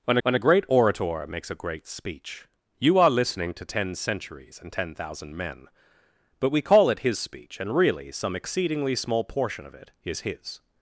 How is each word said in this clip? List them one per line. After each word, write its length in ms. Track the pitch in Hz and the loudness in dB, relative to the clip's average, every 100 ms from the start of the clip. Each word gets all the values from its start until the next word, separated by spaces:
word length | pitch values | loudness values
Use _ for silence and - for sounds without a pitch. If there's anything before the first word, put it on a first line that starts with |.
When 120 | - 120 | 2 2
when 120 | 127 | 2
a 40 | 123 | 2
great 260 | 131 185 - | 4 4 6
orator 580 | 131 110 95 87 82 76 | 6 6 2 -2 -4 -6
makes 240 | 82 - | -8 -8
a 60 | 90 | -8
great 300 | 85 80 - | -6 -8 -12
speech 600 | - 101 76 - - - _ _ _ | -10 -10 -10 -14 -16 -18 _ _ _
you 180 | 131 185 | 4 6
are 120 | 170 | 6
listening 440 | 123 123 98 87 | 6 0 -2 -6
to 120 | - 87 | -6 -6
ten 300 | 110 95 90 | -4 -4 -4
centuries 640 | - 101 - 73 64 - | -4 -4 -8 -16 -18 -18
and 100 | 85 | -10
ten 220 | - 87 | -6 -6
thousand 420 | 78 80 78 76 80 | -6 -10 -10 -12 -8
men 320 | 87 64 65 _ _ _ _ _ _ _ | -8 -8 -20 _ _ _ _ _ _ _
but 100 | 127 | 0
we 120 | 151 | 0
call 280 | - 208 165 | 6 6 6
it 100 | 107 | 2
his 180 | 127 101 | 0 -2
speech, 420 | - 65 - - | -8 -14 -18 -8
and 160 | 98 143 | -2 2
really 360 | 175 82 69 | 2 2 -8
some 240 | - 101 92 | -6 -4 -4
exceedingly 600 | - - 175 151 135 123 | -6 -4 -2 -2 -2 -2
small 280 | - 117 | 0 -2
portion 420 | 110 - 120 - 71 | -2 -2 -4 -4 -14
of 80 | |
it 180 | 69 - _ | -18 -20 _
is 160 | - 80 | -8 -6
his. 400 | 107 - - - _ _ | -6 -8 -12 -16 _ _